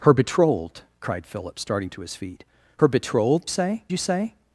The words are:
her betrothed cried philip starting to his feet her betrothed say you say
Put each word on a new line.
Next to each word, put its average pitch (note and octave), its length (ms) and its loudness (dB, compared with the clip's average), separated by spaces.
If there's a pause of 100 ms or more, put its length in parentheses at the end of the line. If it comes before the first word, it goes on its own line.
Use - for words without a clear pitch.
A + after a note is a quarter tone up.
her D3 140 8
betrothed B2+ 680 0 (200)
cried F2 240 -6
philip F2+ 320 -10
starting G2+ 320 -4
to - 120 -14
his E2+ 140 -12
feet F#2 300 -12 (320)
her D3+ 100 6
betrothed B2+ 600 0
say G3 440 -4
you F3+ 60 -4
say G3 360 -4 (200)